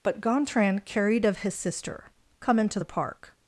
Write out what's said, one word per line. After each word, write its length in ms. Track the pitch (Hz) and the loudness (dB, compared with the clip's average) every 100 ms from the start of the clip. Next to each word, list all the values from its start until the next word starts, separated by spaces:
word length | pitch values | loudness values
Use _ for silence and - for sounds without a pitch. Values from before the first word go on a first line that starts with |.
But 180 | - 220 | -2 -2
Gontran 600 | 226 262 294 240 202 196 | 0 0 0 2 2 0
carried 400 | - 220 202 233 | -2 0 2 4
of 140 | 214 185 | 2 0
his 160 | 202 | -4
sister: 520 | - 180 - - - - _ _ _ | -4 -6 -6 -10 -14 -16 _ _ _
"Come 180 | - 220 | 2 4
into 220 | 214 202 | 2 -2
the 80 | 170 | -4
park. 480 | - 135 - - _ | -4 -6 -8 -20 _